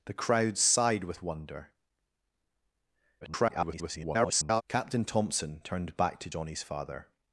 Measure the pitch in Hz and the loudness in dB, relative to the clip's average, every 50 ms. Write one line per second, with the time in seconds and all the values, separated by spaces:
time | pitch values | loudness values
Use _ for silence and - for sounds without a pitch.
0 | _ - 104 - - - 120 113 113 113 101 - - - - 123 120 117 113 104 | _ -8 -6 -4 2 4 4 6 6 2 2 4 4 4 6 6 4 4 4 2
1 | 92 87 85 - 90 85 80 78 78 73 73 71 73 - _ _ _ _ _ _ | 0 -6 -8 -6 -6 -6 -6 -6 -8 -10 -10 -12 -12 -14 _ _ _ _ _ _
2 | _ _ _ _ _ _ _ _ _ _ _ _ _ _ _ _ _ _ _ _ | _ _ _ _ _ _ _ _ _ _ _ _ _ _ _ _ _ _ _ _
3 | _ _ _ _ - 80 80 - 120 110 - 104 87 82 82 87 85 82 - 78 | _ _ _ _ -12 -10 0 2 2 2 2 -2 -4 -4 -4 -6 -6 -6 -6 -6
4 | 82 78 76 110 117 - - - - - 113 113 - - - 123 - - 127 120 | -4 0 2 2 4 4 2 0 2 2 0 0 0 0 -2 -2 -2 0 0 -2
5 | 107 - - 113 107 101 - - - 76 78 82 _ - 92 90 90 78 - - | 0 2 2 0 0 2 -2 -4 -4 -4 -8 -10 _ -6 -4 -4 -4 -6 0 0
6 | 90 85 - - - 85 80 82 80 78 80 - - - 76 73 71 71 69 67 | 0 0 0 -6 -12 -8 -6 -6 -6 -6 -8 -10 -8 -8 -6 -6 -6 -8 -10 -12
7 | - _ _ _ _ _ | -12 _ _ _ _ _